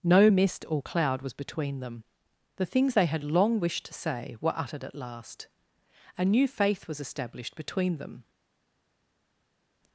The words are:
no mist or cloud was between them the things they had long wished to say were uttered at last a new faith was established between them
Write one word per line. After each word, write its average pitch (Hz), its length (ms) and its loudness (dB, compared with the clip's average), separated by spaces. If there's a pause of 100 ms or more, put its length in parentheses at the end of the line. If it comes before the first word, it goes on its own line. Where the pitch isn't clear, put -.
no 190 280 8
mist 190 360 2
or 151 140 -2
cloud 139 400 0
was 131 140 -8
between 143 460 -6
them 117 240 -10 (520)
the 190 80 -2
things 262 320 0
they 180 140 4
had 143 160 -2
long 190 380 2
wished - 260 -2
to - 80 -12
say 123 480 -6
were 160 120 0
uttered 131 300 -6
at - 100 -10
last 123 540 -12 (720)
a 185 60 2
new 220 220 4
faith 202 400 0
was 151 140 -6
established 123 560 -8
between 180 400 -2
them 131 280 -12 (1700)